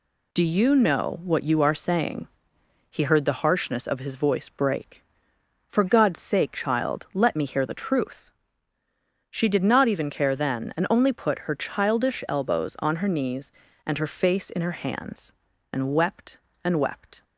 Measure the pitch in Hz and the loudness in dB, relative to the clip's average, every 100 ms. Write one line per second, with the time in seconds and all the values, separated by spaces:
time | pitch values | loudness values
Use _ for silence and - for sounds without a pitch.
0 | _ _ _ - 170 175 247 285 190 135 | _ _ _ -2 0 2 4 4 4 2
1 | - 160 180 160 147 156 147 156 - 175 | 0 -6 -2 -2 2 2 2 2 -2 -2
2 | 147 - - _ _ _ _ _ _ - | -2 -6 -12 _ _ _ _ _ _ -4
3 | 139 151 143 131 151 180 - 123 - 127 | 2 4 2 0 0 0 -2 -6 -4 -6
4 | 135 131 147 127 - - 139 131 - - | -6 -2 0 0 -6 -2 0 0 -6 -20
5 | _ _ _ _ _ _ _ - 185 226 | _ _ _ _ _ _ _ 0 4 6
6 | 214 170 - 196 147 - - 123 71 - | 4 2 -2 0 0 -4 -2 0 0 -6
7 | - 185 233 156 143 139 131 127 - 262 | -6 0 2 2 -2 -2 -2 -6 -2 -2
8 | - - _ _ _ _ _ _ _ _ | -2 -10 _ _ _ _ _ _ _ _
9 | _ _ _ - 226 190 196 247 247 185 | _ _ _ -2 0 2 4 4 4 0
10 | 147 - 139 135 147 117 - - 190 233 | -4 0 0 0 -2 -2 -6 -4 0 2
11 | 262 247 156 135 - 147 - - 202 226 | 2 0 -4 -4 -4 -6 -6 -2 0 2
12 | 254 - - 143 135 82 82 - 151 160 | 0 -2 -4 -4 0 -2 -2 -4 -2 -2
13 | 202 160 131 131 - _ _ _ - 143 | -2 -2 -2 -6 -10 _ _ _ -6 -4
14 | 151 - 180 190 - 180 170 165 135 - | -4 0 2 2 -2 -4 -4 -4 -6 -6
15 | - - - _ _ _ _ 131 135 147 | -10 -14 -18 _ _ _ _ -4 0 0
16 | 175 - - - _ _ 180 165 139 - | 0 -4 -20 -20 _ _ -2 0 0 -4
17 | _ - _ | _ -20 _